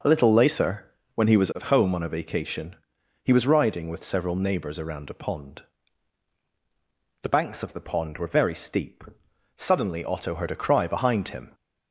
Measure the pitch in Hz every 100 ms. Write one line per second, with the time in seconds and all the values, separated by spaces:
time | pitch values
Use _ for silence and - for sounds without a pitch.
0 | 143 151 117 110 139 - 80 104 - _
1 | _ - 110 107 95 - - 139 95 90
2 | 82 82 82 85 78 - 80 - _ _
3 | _ _ - 123 120 151 120 87 82 82
4 | - 95 87 90 98 95 73 76 80 76
5 | 71 - - 80 69 78 _ _ _ _
6 | _ _ _ _ _ _ _ _ _ _
7 | _ _ - 143 170 - 98 - - 85
8 | 80 78 85 151 104 85 - 101 73 _
9 | - - _ _ _ - - 175 104 82
10 | - 90 - 82 - - - 139 85 85
11 | 127 113 90 64 60 _ _ _ _